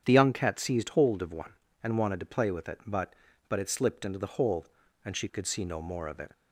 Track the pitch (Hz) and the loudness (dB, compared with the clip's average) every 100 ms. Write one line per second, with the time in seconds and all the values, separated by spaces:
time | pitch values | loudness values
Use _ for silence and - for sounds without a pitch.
0 | - 131 135 123 120 - - 120 104 - | 8 8 8 4 -2 -2 -2 -2 2 4
1 | 135 98 87 82 78 - _ _ 113 113 | 4 2 -6 -8 -14 -18 _ _ -2 0
2 | 107 95 - - 107 87 - 80 110 101 | 0 -2 -6 -2 -2 -2 -8 -12 -4 -4
3 | 87 - _ _ _ 101 98 - 120 - | -4 -10 _ _ _ -4 -2 0 0 -2
4 | 101 95 95 - 123 87 - _ _ _ | -8 -6 -6 0 0 0 -6 _ _ _
5 | 101 95 104 - 95 - 90 82 85 87 | -10 -8 -6 -6 -6 -6 -6 -6 -8 -6
6 | 80 71 - - _ | -8 -8 -14 -16 _